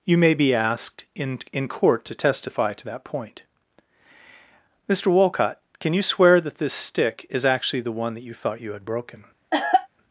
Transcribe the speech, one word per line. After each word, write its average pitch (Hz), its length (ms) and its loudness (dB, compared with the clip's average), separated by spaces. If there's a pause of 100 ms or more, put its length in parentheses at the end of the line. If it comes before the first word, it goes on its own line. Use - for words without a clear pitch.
You 170 140 4
may 165 160 6
be 139 200 2
asked 113 600 -2
in 131 260 -8 (140)
in 135 140 -4
court - 380 2
to - 100 -10
testify 123 580 -2
to - 120 -16
that 113 180 -10
point, 117 400 -10 (1400)
Mister 196 240 2
Wolcott. 180 460 2 (220)
Can 160 140 -2
you 190 80 0
swear 180 400 6
that 156 160 -10
this 143 160 -2
stick - 560 -2
is 127 160 -4
actually 131 360 0
the 117 100 -6
one 113 240 -4
that 120 80 -14
you 117 100 -14
thought 113 280 -6
you 107 120 -10
had 101 120 -14
broken?" 113 400 -8 (840)